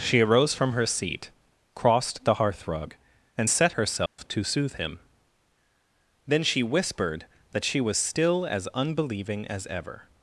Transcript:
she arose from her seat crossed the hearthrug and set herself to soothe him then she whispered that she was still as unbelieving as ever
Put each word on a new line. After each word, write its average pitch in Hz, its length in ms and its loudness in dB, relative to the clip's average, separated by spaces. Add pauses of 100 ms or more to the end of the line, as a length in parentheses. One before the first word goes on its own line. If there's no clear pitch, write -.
she - 180 4
arose 117 360 4
from 131 180 0
her 117 140 0
seat - 420 -4 (460)
crossed - 500 2
the 110 100 6
hearthrug 85 600 -2 (440)
and 110 140 0
set - 260 4
herself - 560 -2
to - 140 -2
soothe 143 320 -2
him 80 240 -6 (1300)
then 151 160 2
she 135 220 0
whispered 107 640 -2 (260)
that 107 120 -2
she - 160 0
was 110 160 0
still 175 480 0
as 98 300 -4
unbelieving 120 720 -2
as 98 220 -8
ever - 400 -10 (140)